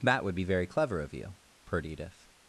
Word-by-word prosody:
"That 130 +1 +6
would 95 -3 -1
be 95 - 0
very 90 -1 +3
clever 155 - +1
of 75 -3 -6
you," - - -10 0.3
purred - - -1
Edith. 80 -1 -11
95 Hz, 215 wpm, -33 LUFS, 85-125 Hz, 0.3 s, That